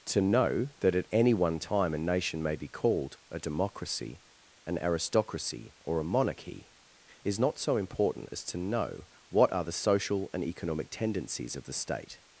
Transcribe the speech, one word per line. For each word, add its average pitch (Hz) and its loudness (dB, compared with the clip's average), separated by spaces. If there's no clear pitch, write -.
To - 4
know 101 4
that 95 4
at 90 0
any 117 6
one 85 2
time 92 0
a 78 -2
nation 85 0
may 78 0
be 76 -10
called 85 0
a 85 -8
democracy, 78 -4
an 85 -2
aristocracy, 82 -2
or 82 0
a 78 -2
monarchy, 98 -2
is 101 -2
not 131 0
so 135 0
important 98 -2
as - -8
to - -4
know 90 -4
what 110 6
are 90 0
the 80 -4
social 101 2
and 90 -2
economic 80 -4
tendencies 82 -4
of 67 -10
the - -6
state. - -4